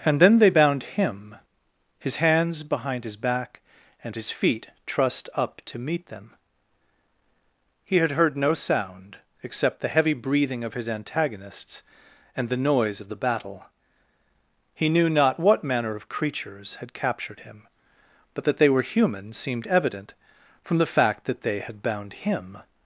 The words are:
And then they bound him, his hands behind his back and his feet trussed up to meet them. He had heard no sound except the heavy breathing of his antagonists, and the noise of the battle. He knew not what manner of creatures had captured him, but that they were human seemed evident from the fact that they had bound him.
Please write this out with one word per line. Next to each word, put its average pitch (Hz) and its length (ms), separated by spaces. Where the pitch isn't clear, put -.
And 147 160
then 208 200
they 214 100
bound 147 340
him, 107 520
his - 180
hands 165 460
behind 131 400
his 110 120
back 123 460
and 110 120
his 113 160
feet 127 360
trussed - 480
up - 300
to - 120
meet 156 300
them. 107 240
He 190 140
had 165 140
heard 147 240
no 143 200
sound 98 600
except - 380
the 147 60
heavy 156 260
breathing 131 500
of 113 120
his 117 120
antagonists, 107 960
and 123 120
the 123 80
noise 127 440
of 98 80
the 107 60
battle. 101 500
He 160 140
knew 165 220
not 143 300
what 202 240
manner 120 320
of 107 120
creatures 101 680
had 120 180
captured - 480
him, 110 220
but 127 80
that 143 140
they 147 120
were 131 140
human 110 500
seemed 120 340
evident 147 460
from 170 140
the 165 80
fact 117 400
that - 160
they 104 180
had 104 220
bound 104 320
him. 101 460